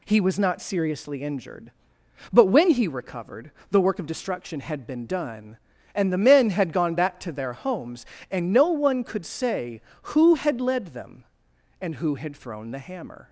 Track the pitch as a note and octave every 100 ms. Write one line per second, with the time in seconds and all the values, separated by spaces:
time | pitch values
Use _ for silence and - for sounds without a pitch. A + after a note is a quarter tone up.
0 | - G#3+ F#3 F3+ G3 E3+ - F#3 D#3+ D3
1 | - C#3+ D3 C#3+ - - - _ _ _
2 | _ _ - G#3+ F#3+ A#3 F#4 B3 G3 C3
3 | - B2 G#2 G#2 D3 _ - G3+ F#3 F#3
4 | D#3 E3 - F3+ - D3+ C#3 D3 A#2+ B2
5 | A#2 F#3 C#3 A2 G#2+ A2+ _ _ _ G3+
6 | G3 F#3 A3+ C#4 A3+ F3+ F3+ F3+ F3 E3+
7 | F3+ - F3 C#3 C3 A#2+ C4+ G#3+ B2 A#2+
8 | - - - F#3 F3 G#3+ E4 D#4 C#4+ C4
9 | A#3 G#3 E3 - B3 F3+ A#2+ A2+ _ -
10 | - D4+ E4 D#4+ D4+ A#3+ B3+ B3+ F#3+ B2
11 | G2 - _ _ _ _ _ _ F3+ C3
12 | D#3 C3 D3+ C#3+ B2+ G#2+ A2+ C3+ C3+ F3+
13 | B2 - -